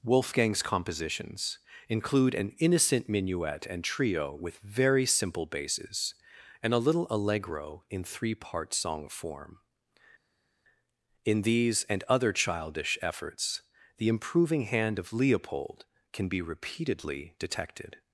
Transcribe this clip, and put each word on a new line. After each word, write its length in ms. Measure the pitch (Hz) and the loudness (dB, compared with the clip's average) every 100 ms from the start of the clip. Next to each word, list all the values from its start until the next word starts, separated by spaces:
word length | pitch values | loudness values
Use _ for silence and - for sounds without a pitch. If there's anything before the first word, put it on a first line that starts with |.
Wolfgang's 600 | 117 131 - - 113 101 | 6 4 4 2 2 2
compositions 960 | - 95 87 80 78 - - - - - _ - - | 0 0 -2 -4 -4 -4 -8 -8 -8 -8 _ -20 -4
include 460 | 110 - 139 131 | -2 2 4 4
an 220 | - 101 - | 2 -4 0
innocent 500 | 160 175 - 127 - | 4 4 4 2 2
minuet 600 | 104 95 90 78 73 - | 0 2 0 -2 -4 -6
and 140 | 87 | -6
trio 500 | - - 127 82 71 | -4 0 0 2 -2
with 240 | 76 87 - | -6 -10 -10
very 440 | 101 107 131 135 | -6 2 4 4
simple 400 | 127 - 95 87 | 4 2 2 -2
basses 720 | 80 73 71 - - - - - - - - - | -4 -6 -4 -6 -6 -6 -6 -8 -20 -20 -20 -4
and 100 | 113 | 2
a 60 | 120 | 4
little 260 | 123 165 175 | 4 2 0
Allegro 720 | 107 101 104 90 76 76 76 _ | 0 2 0 -2 -8 -8 -12 _
in 120 | 95 | -8
three 300 | 90 - 113 | -6 -4 -4
part 400 | 110 - 85 78 | -4 -6 -6 -4
song 340 | - 87 78 73 | -4 -2 -4 -6
form. 500 | - 85 71 73 - _ _ _ _ - - _ _ _ _ _ _ _ _ _ _ | -8 -8 -10 -14 -18 _ _ _ _ -20 -20 _ _ _ _ _ _ _ _ _ _
In 180 | - 107 | 2 4
these 420 | 107 117 120 107 | 4 4 4 2
and 180 | - 101 - | 0 -2 2
other 240 | 127 120 | 2 4
childish 680 | 95 - 85 80 78 - - | 2 0 -2 -4 -6 -4 -2
efforts 600 | 87 - 78 - - - _ _ - _ | -4 -6 -10 -6 -6 -6 _ _ -20 _
the 100 | 110 | 2
improving 540 | 113 - 170 165 156 | 2 2 2 4 2
hand 360 | 104 117 110 101 | 0 0 2 -2
of 160 | 87 | -4
Leopold 720 | 113 135 104 - 73 - - - _ _ | 0 4 4 2 -6 -6 -12 -20 _ _
can 160 | - 92 | -4 -2
be 140 | 92 | -2
repeatedly 960 | 82 78 - - 156 85 78 69 76 _ | -4 -8 -10 -4 -4 -2 -4 -6 -10 _
detected. 600 | - - 82 - - - _ | -6 -6 -6 -12 -16 -18 _